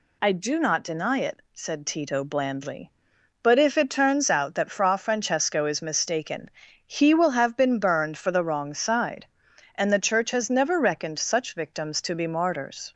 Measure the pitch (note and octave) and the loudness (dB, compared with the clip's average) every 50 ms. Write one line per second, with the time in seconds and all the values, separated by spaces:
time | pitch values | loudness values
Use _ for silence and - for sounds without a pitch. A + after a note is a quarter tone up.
0 | _ _ _ _ G#3 G#3 F#3+ E3+ - A3+ D4 E4 D#4 G#3+ E3 D3+ - - D#3+ D#3+ | _ _ _ _ 0 0 0 0 -2 -4 -2 0 2 0 0 0 -2 -6 -6 -4
1 | F3 A3+ C4+ B3+ E3 - - _ _ _ _ - - - D#3+ D3+ D3 - - E3 | -2 -2 -2 -2 -2 -4 -6 _ _ _ _ -12 -8 -8 -8 -6 -6 -8 -6 -6
2 | D3 C3+ D3 C3+ C#3 C#3+ D3 C#3+ C#3 C#3 C3+ C#3 C#3 C#3 B2+ - - _ _ _ | -6 -2 -2 -4 -4 -2 -4 -2 -2 -2 -4 -6 -8 -10 -12 -12 -16 _ _ _
3 | _ _ _ _ _ _ _ _ - A#3 B3 B3+ D4+ C#4+ - D#4 D4 C4+ - C4+ | _ _ _ _ _ _ _ _ 4 6 6 6 6 4 4 2 0 0 2 2
4 | C4+ C4+ C#4 C#4+ C#4 - E3+ D3 C#3+ C#3 - F3+ D#3 - - - G3+ F#3 G3 G3 | 2 4 4 2 2 2 2 2 0 0 -2 -4 -4 -4 0 2 2 2 2 0
5 | - - A3 G#3+ G#3 - F3 D#3 - - - D#3 D3 D3 D3+ - E3+ D#3 D#3+ - | 0 -2 -2 -2 0 -2 0 0 0 0 0 0 0 0 -2 -4 -6 -4 -4 -4
6 | - - E3+ D#3+ D3+ - D3 - - - _ - - - _ _ _ _ - - | -2 -2 -2 -4 -2 -4 -8 -10 -10 -16 _ -20 -20 -20 _ _ _ _ 0 4
7 | C#4+ D4 D#4+ D#4+ E4+ D#4 B3 A#3+ A#3+ A#3+ A#3 - C4 B3+ B3 A3 G3 F#3+ E3+ D#3 | 6 6 6 6 4 4 4 2 2 2 2 2 2 2 2 2 2 2 2 2
8 | D#3 D#3 D#3 - - F#3+ F3 F3+ E3+ E3 D3+ D3 C#3+ D3 D3 - - - A3+ A#3+ | 0 -2 -6 -4 -4 0 0 2 0 0 -2 -2 -4 -6 -6 -6 -2 0 0 0
9 | G#3+ D3 - - - _ _ _ _ _ _ - - _ _ - G3+ G3+ G3+ G3+ | 0 -4 -6 -10 -16 _ _ _ _ _ _ -20 -20 _ _ -2 2 2 2 2
10 | - - A3+ A3 A#3 - - B3 A3 - B3+ B3+ C#4 C#4+ F4+ F4 C4 G3 E3 _ | 2 2 2 0 0 0 -2 -4 -2 0 2 2 2 2 2 2 2 0 0 _
11 | - D#3+ D#3 - - - - B3 B3+ - - E3+ D#3 _ _ - D#3 D#3 D3+ - | -6 -8 -6 -6 -2 0 0 -2 -2 -4 -8 -8 -10 _ _ -6 -6 -4 -6 -6
12 | - - F3 E3 E3+ E3 E3 E3 F3 F#3 E3+ D3 C3+ - - - - - _ | -6 -4 -4 -4 -4 -4 -2 -2 -2 -2 -4 -6 -8 -10 -14 -16 -16 -16 _